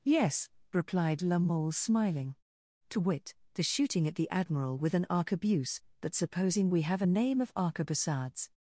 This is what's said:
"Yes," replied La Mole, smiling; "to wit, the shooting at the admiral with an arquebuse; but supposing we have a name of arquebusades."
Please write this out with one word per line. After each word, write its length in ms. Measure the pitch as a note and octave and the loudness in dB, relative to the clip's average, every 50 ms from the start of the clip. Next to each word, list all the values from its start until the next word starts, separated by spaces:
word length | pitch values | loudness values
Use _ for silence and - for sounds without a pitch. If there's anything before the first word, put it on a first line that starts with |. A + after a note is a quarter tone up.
| _ | _
"Yes," 460 | C#4 D4+ D#4+ A#3+ D#3 - - - - _ - - _ - | 2 4 4 4 2 0 -2 -8 -10 _ -20 -18 _ -2
replied 480 | F3+ E3+ - - F3+ E3+ D#3+ D#3 D3+ | -2 -2 0 0 2 2 2 2 0
La 160 | F3+ F3 F3 | 0 2 2
Mole, 340 | E3+ F3 E3 E3+ D#3+ D#3 D#3+ | 2 2 2 0 0 0 -2
smiling; 640 | D#3 - - - A3 A3+ G#3+ G3 D#3+ C#3 C3+ C3+ C3+ _ _ _ _ _ _ _ _ _ _ _ | -2 -2 0 2 2 2 2 0 0 -2 -4 -6 -10 _ _ _ _ _ _ _ _ _ _ _
"to 100 | - G#3+ | -4 -2
wit, 360 | E3+ G3 E3+ C3+ _ - - - - - _ | 0 0 0 -2 _ -12 -20 -20 -20 -12 _
the 100 | - E3+ | -4 -4
shooting 440 | - - - C#4+ C#4 - F#3 D#3 | -2 0 0 0 0 2 0 0
at 80 | D3+ E3 | 0 0
the 140 | - D#3+ - | -2 -2 0
admiral 460 | - F3+ F3+ - D#3 C#3+ C3+ C3 C3 | 0 -2 0 0 0 -2 0 -2 -2
with 160 | C3+ D3+ D#3+ F3 | -2 -2 0 2
an 120 | F3 F3+ - | 0 0 2
arquebuse; 720 | F3+ F3 E3+ - G3+ E3+ - G#3+ G#3 D3+ C3 - - - - - - _ | 0 -2 0 0 -2 -2 0 2 2 2 0 -2 -8 -10 -14 -20 -18 _
but 140 | - D#3 - | -8 -6 -2
supposing 540 | - F3+ - - F3 F#3+ F#3 E3+ G#3 F#3+ F#3 | -2 -4 -2 -2 -2 0 0 2 2 2 2
we 120 | F3 E3+ | 2 2
have 200 | D#3 D#3 F#3 F#3+ | 2 0 0 0
a 60 | G3+ | 2
name 360 | F3 F3+ G#3 A#3+ C4 C4+ B3+ | 2 2 2 2 0 0 0
of 120 | B3+ - _ | -2 -2 _
arquebusades." 960 | - F3+ E3+ - - D#3+ - D#3 - - E3+ D3 C3+ B2+ B2+ - - - - _ _ _ | -2 -2 -2 -2 -2 -4 -2 -2 -2 0 -2 -2 -2 -4 -6 -8 -10 -14 -14 _ _ _